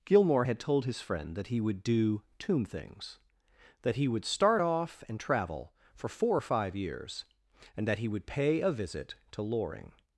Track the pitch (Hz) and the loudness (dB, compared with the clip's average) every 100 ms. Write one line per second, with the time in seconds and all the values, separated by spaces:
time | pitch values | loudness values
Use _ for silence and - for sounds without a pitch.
0 | - 202 185 135 120 117 - 143 127 113 | 8 6 8 6 4 0 2 2 2 -6
1 | - 85 76 87 98 117 107 95 117 113 | -4 -4 -4 -8 -4 0 0 -2 2 4
2 | 110 104 _ _ - 165 104 - - - | 4 0 _ _ -2 0 0 -6 -10 -14
3 | - - _ _ _ _ - _ 127 113 | -16 -18 _ _ _ _ -20 _ -4 0
4 | 139 113 - - 202 226 170 165 170 - | 0 0 -2 2 4 4 2 0 -4 -10
5 | - 110 - 127 85 76 62 _ _ - | -10 -10 0 0 0 -6 -10 _ _ -10
6 | - - 233 175 - 120 98 98 90 64 | -10 -2 0 0 0 -2 0 -4 -6 -6
7 | - - - _ _ _ - - 107 104 | -10 -12 -14 _ _ _ -16 -6 -2 -2
8 | 113 104 - - 143 160 190 123 92 78 | -2 -4 -6 -2 0 2 0 -2 -6 -8
9 | 67 - _ - 107 117 87 - 50 _ | -10 -16 _ -8 -4 -2 -2 -6 -14 _
10 | _ | _